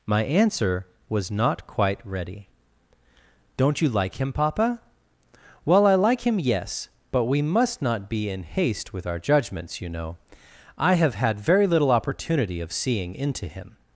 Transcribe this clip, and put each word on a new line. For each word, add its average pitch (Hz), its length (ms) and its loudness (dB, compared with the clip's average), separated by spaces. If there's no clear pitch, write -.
My 107 180 0
answer 104 600 0
was 101 220 -2
not 117 360 -2
quite 101 380 0
ready. 95 400 -8
"Don't 143 240 2
you 156 80 2
like 98 300 -2
him, 135 140 -4
papa?" 214 460 0
"Well 190 200 6
I 196 100 6
like 220 300 2
him 226 140 2
yes. 107 480 -2
But 123 140 2
we 139 160 0
must 190 400 0
not 113 260 -2
be 107 220 -2
in 95 140 -6
haste 135 500 -2
with 92 120 -6
our 85 140 -4
judgments, 98 640 -2
you 87 80 -8
know. 82 280 -6
I 165 180 2
have 156 200 2
had 107 260 0
very 190 260 4
little 156 240 2
opportunity 113 680 0
of 82 100 -6
seeing 98 440 -2
into 135 320 -4
him. 95 280 -12